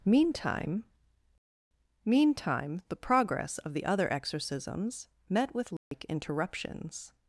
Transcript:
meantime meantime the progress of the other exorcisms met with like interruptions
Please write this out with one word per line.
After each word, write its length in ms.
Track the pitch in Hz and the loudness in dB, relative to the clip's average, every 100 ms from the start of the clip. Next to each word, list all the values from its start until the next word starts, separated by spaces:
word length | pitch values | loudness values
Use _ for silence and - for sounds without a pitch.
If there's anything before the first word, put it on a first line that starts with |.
meantime 760 | 196 254 330 - - - - 190 - _ _ _ _ _ _ _ _ _ _ _ | 6 6 6 2 -2 -2 -2 -4 -6 _ _ _ _ _ _ _ _ _ _ _
meantime 800 | 214 254 302 285 - 127 143 165 _ | 2 6 6 4 0 -2 -2 -8 _
the 60 | |
progress 640 | - - 254 226 - - - | -10 2 2 4 -2 -4 -6
of 160 | 156 | -6
the 100 | 147 | -4
other 260 | - 196 180 | 0 0 2
exorcisms 960 | 139 - 156 - 139 - - 220 - - _ _ | -2 -4 -6 -4 -6 -6 -4 -6 -6 -16 _ _
met 240 | 196 262 | 0 0
with 180 | 240 240 | -4 -6
like 360 | 165 _ - - | -10 _ -14 -6
interruptions 1040 | 160 - 151 175 - - - 160 - - _ | -6 -4 -4 -4 -6 -8 -10 -12 -12 -16 _